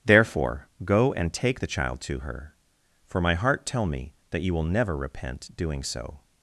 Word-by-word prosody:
Therefore - - +6 0.2
go 115 +7 +5
and 85 -2 -1
take 125 +7 0
the - - -3
child 65 0 -2
to 70 - -5
her, 70 +3 -11 0.5
for 95 - -1
my 85 0 +4
heart 85 - +2
tell - - 0
me 70 +1 -5 0.2
that - - -2
you 90 -1 0
will 80 -1 0
never 95 +5 +1
repent 65 -2 -8
doing 75 -6 -4
so. 75 - -6
80 Hz, 185 wpm, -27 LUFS, 70-90 Hz, 0.5 s, Therefore